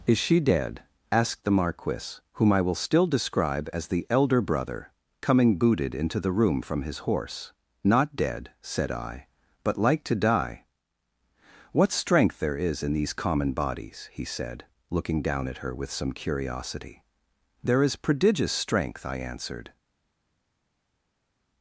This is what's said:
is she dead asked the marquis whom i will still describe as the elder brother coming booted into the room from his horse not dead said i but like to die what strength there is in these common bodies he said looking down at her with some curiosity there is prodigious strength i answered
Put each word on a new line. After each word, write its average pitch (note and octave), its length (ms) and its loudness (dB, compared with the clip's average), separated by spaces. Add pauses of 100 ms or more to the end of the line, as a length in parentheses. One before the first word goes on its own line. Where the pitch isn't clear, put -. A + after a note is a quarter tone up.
is A#2 100 6
she E3+ 220 4
dead D#2+ 420 0 (300)
asked A2+ 320 0
the G2+ 80 0
marquis E2+ 680 -2 (120)
whom G#2+ 180 4
i F#2+ 100 4
will F2+ 140 0
still E3+ 300 2
describe D#2+ 680 -2
as E2+ 160 -6
the F2 220 -2
elder B2+ 320 2
brother B1+ 500 -4 (280)
coming A#2+ 380 4
booted E2 360 2
into E2 260 -2
the F#2 120 0
room F2+ 300 2
from D2 200 -4
his D2 180 -8
horse - 520 -6 (320)
not B2+ 320 4
dead A#1+ 340 -2 (120)
said - 280 -4
i A#1 360 -8 (360)
but - 160 -2
like C3 260 2
to A#2 120 0
die F#2 480 0 (1080)
what G2+ 200 4
strength - 480 2
there D2 160 0
is D#2 260 -2
in D2 120 0
these D2+ 200 0
common C#2+ 380 0
bodies C2 600 -6
he C2+ 120 -8
said A#1+ 400 -8 (260)
looking E2 320 0
down C#2 260 -2
at B1+ 100 -8
her B1+ 160 -6
with C2+ 180 -6
some C2 200 -4
curiosity C2 920 -6 (580)
there B2 200 2
is C#3+ 140 2
prodigious D3+ 560 2
strength - 540 -2
i C2 120 -6
answered B1 540 -10 (1900)